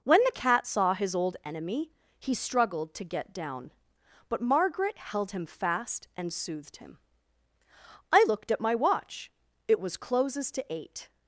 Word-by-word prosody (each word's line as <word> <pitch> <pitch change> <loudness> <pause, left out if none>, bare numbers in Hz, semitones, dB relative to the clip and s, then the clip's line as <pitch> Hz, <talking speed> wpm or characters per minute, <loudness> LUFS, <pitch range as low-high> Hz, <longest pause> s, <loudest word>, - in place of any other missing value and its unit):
When 330 - +8
the - - +4
cat 245 -1 +3
saw 190 -3 +3
his 190 -1 -2
old 180 0 0
enemy 175 - -5 0.3
he 260 -2 -2
struggled 180 -11 0
to 200 - -8
get 195 +4 -6
down; 150 -9 -8 0.6
but - - -2
Margaret 360 - +2
held 205 -1 -4
him 180 -5 -6
fast 175 +9 -3
and 175 -1 -5
soothed 155 -4 -7
him. - - -19 1.1
I 410 +3 +10
looked 210 +1 -2
at 220 - +2
my 225 +1 +2
watch. 320 +12 0 0.4
It 445 -1 +5
was 180 - -5
closes 265 +2 -1
to 265 - -4
eight. 160 -1 -9
210 Hz, 160 wpm, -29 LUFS, 175-270 Hz, 1.1 s, I